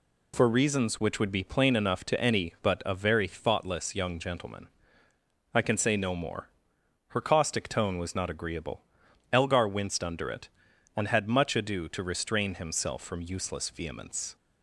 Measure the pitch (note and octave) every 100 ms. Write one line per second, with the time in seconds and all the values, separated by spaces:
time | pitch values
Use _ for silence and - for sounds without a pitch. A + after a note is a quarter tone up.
0 | _ _ _ - B2 A#2+ D3 C#3 A2+ -
1 | G#2+ - G#2+ G2 - - C3+ A#2 G#2 F#2
2 | - - A#2+ G#2+ E2+ - G2+ F2+ - F#2+
3 | G#2+ A2 F#2 - A#2+ G#2+ F#2 E2+ - G2
4 | F2+ E2+ F#2 E2+ - G1+ - _ _ _
5 | _ _ _ _ _ A#2 A2 G#2+ A2+ G#2
6 | F#2+ F2+ E2 G1+ - _ _ _ _ _
7 | _ B2 - D#3 C#3+ A2+ - - G#2 F2+
8 | E2+ F#2+ F2 D#2+ E2 E2 - - _ _
9 | _ _ _ B2 C3 C3 G#2+ G2+ G2 -
10 | F2 E2+ C2+ A1+ - _ _ _ _ -
11 | G#2 A2 G2+ B2 C#3+ A#2 G2+ G2 D#2+ -
12 | F2+ F2 - A2 G2+ F2 E2 - E2+ B1+
13 | - F2 F2 F#2 - C2+ - - D#2+ A#1
14 | G1+ - - - _ _